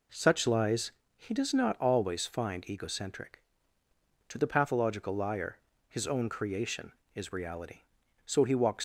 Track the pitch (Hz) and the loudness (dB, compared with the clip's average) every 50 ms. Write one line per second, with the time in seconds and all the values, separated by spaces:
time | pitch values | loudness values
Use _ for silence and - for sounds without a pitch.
0 | _ _ - - - 165 170 - - 123 113 113 110 104 113 117 - - _ _ | _ _ -12 2 4 4 4 4 2 2 2 2 2 2 2 0 -2 -8 _ _
1 | _ _ _ _ - - 226 247 269 - - 262 254 226 - - 135 127 127 123 | _ _ _ _ -10 -6 -4 -2 -2 0 2 2 2 2 0 2 2 4 4 4
2 | 104 92 87 85 - - - 127 117 104 90 90 - - 101 95 92 87 - - | 2 2 -2 -4 -6 -6 -4 -4 -2 -2 -4 -6 -6 -8 -8 -8 -6 -8 -6 -6
3 | 101 95 - - - - - _ _ _ _ _ _ _ _ _ _ _ _ _ | -6 -8 -10 -12 -14 -14 -16 _ _ _ _ _ _ _ _ _ _ _ _ _
4 | _ _ _ _ _ _ - - 147 143 - 147 143 - 135 120 117 113 107 107 | _ _ _ _ _ _ 0 0 0 2 4 2 2 4 2 2 2 2 0 -2
5 | - 98 98 101 98 101 107 101 85 - - _ _ _ _ _ _ _ - 120 | -4 -4 -2 -2 -2 -2 -2 -4 -4 -6 -8 _ _ _ _ _ _ _ -6 -4
6 | 104 - 143 127 117 110 - - 110 104 95 98 117 - - - - - _ _ | -2 0 0 0 0 -2 -2 -4 -4 -2 -2 -2 -2 -4 -4 -8 -8 -16 _ _
7 | _ _ _ 107 95 - - 92 87 85 85 85 85 - - - _ _ _ _ | _ _ _ -10 -10 -6 -6 -6 -6 -6 -6 -8 -10 -12 -14 -20 _ _ _ _
8 | _ _ _ _ _ - - 151 135 117 135 123 123 110 101 - | _ _ _ _ _ 0 4 4 4 6 4 4 4 2 2 0